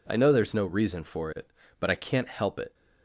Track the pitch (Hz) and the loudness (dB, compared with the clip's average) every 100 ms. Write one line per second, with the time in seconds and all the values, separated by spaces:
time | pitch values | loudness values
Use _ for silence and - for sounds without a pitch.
0 | - 107 139 135 101 107 98 95 110 87 | -2 4 6 6 2 0 0 0 0 -2
1 | 80 82 80 76 - _ _ _ 87 98 | -6 -6 -6 -8 -14 _ _ _ -2 -2
2 | - 131 - - 101 - - _ _ _ | 0 -2 -2 -4 -4 -4 -10 _ _ _